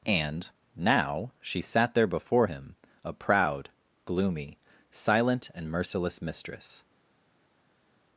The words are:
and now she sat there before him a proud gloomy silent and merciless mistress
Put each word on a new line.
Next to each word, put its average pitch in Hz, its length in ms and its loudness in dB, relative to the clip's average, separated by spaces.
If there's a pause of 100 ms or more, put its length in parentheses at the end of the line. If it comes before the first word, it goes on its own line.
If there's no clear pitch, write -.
and 80 440 0 (260)
now 90 640 2
she - 220 -6
sat 117 320 2
there 113 140 4
before 101 400 2
him 69 320 -8 (260)
a 82 100 -8
proud 78 580 0 (340)
gloomy 87 540 -2 (320)
silent 120 640 2
and 80 160 -8
merciless 87 500 -2
mistress - 640 -10 (1300)